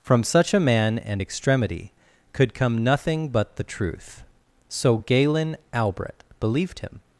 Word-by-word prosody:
From 125 -3 +4
such 170 +9 +3
a 205 - +6
man 115 - +3
and 105 -3 -5
extremity 105 -2 -1 0.4
could 130 -5 +2
come 115 -3 0
nothing 155 +4 +1
but 110 -5 -2
the - - -4
truth, - - -8 0.5
so 110 - +2
Galen 150 +8 +1 0.2
Albret 110 -6 -3 0.2
believed 140 +12 -2
him. - - -13
125 Hz, 140 wpm, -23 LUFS, 110-150 Hz, 0.5 s, a